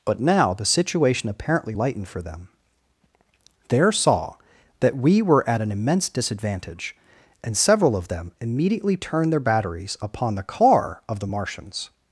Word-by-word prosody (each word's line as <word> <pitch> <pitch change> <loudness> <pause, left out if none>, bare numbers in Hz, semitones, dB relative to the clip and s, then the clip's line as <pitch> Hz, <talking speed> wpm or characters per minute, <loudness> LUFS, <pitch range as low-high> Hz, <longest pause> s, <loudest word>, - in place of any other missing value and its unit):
But 105 - -1
now 175 - +3
the 105 +3 -9
situation 145 - +2
apparently 110 +1 -3
lightened 105 -3 -4
for 95 - -10
them. 85 +2 -14 1.2
There - - +4
saw - - +1 0.4
that - - +2
we 165 - +4
were 150 - +4
at 115 -1 0
an 105 -1 -3
immense 145 - 0
disadvantage, 110 -6 -5 0.5
and 110 -3 -6
several 200 - +5
of 90 -2 -7
them 85 -1 -9
immediately 185 - -1
turned 160 -1 -1
their 155 - +2
batteries 100 - -2
upon 110 +1 -4
the 95 - -7
car - - +3
of 110 -3 -5
the 100 - -7
Martians. 100 -1 -7
115 Hz, 155 wpm, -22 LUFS, 100-160 Hz, 1.2 s, several